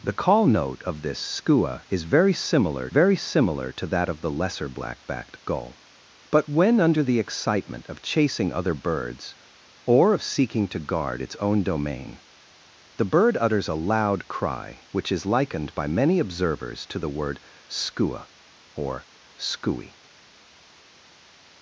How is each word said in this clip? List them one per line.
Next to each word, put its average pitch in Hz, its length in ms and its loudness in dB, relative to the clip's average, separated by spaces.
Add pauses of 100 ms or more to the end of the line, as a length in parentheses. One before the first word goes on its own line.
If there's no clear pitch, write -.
The 104 100 -2
call 208 340 4
note 71 360 2
of 76 200 -6
this 71 160 -4
Skua 82 680 0
is 82 220 -4
very 180 240 4
similar 76 580 0
very 180 240 6
similar 73 560 0
to - 160 -8
that 87 220 0
of 78 120 -6
the 80 120 -2
Lesser 80 360 -4
Black 62 380 -10
backed 62 380 -10
Gull, 64 340 -6 (520)
but 151 180 4
when 190 320 4
under 156 240 4
the 123 160 2
excitement - 720 -4
of - 100 -12
chasing 135 500 0
other 87 240 -2
birds, 67 600 -6 (480)
or 156 300 6
of - 80 -2
seeking 110 460 0
to 92 120 -6
guard 71 400 -4
its - 160 -8
own 104 280 2
domain, 71 580 -4 (760)
the 117 80 0
bird 185 380 4
utters 107 260 2
a 85 60 -2
loud 101 560 0
cry 58 600 -6
which 98 200 -2
is 87 140 -2
likened 98 500 -2
by 73 100 -2
many 131 320 2
observers 85 680 -4
to - 140 -8
the 80 100 -4
word 71 320 -4 (260)
skua - 640 -4 (440)
or 65 320 -6 (320)
skui. - 640 -6 (1600)